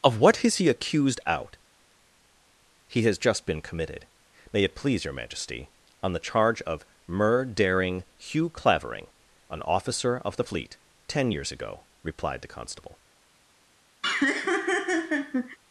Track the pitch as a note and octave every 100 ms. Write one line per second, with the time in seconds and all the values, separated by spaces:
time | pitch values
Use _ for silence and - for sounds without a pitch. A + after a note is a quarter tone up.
0 | C#3 A2 D#3+ - A#3+ - E3+ A#2+ - D#3
1 | C3+ A#2+ - D#2+ - - _ _ _ _
2 | _ _ _ _ _ _ _ _ _ A#2+
3 | A2+ F#2+ B2 G2+ - D#2 - E2 D#2+ -
4 | - _ _ _ - G#2 F#2+ - C#3+ G#2+
5 | D2 C2+ A#1+ - - A#1+ - _ _ _
6 | F#2+ E2+ - A2+ A2 A2+ - D#2+ - _
7 | - F2+ G#2+ A#2+ C3 G#2+ F#2+ F#2 F#2 F2+
8 | - _ - D3+ E3 - - D#2+ A#1+ G#1+
9 | G1+ _ _ _ _ D#2+ - F2+ - -
10 | B2+ B2 G2+ - - E2+ - - _ _
11 | - D3 B2+ D#2 C#2 C2 A1+ G1+ _ _
12 | D#2+ - D#2 C2 - - A#1 - - -
13 | _ _ _ _ _ _ _ _ _ _
14 | - - C#4 - - F#4+ - F#4+ F#4 E4+
15 | D#4+ D4+ C#4 B3+ B3 - _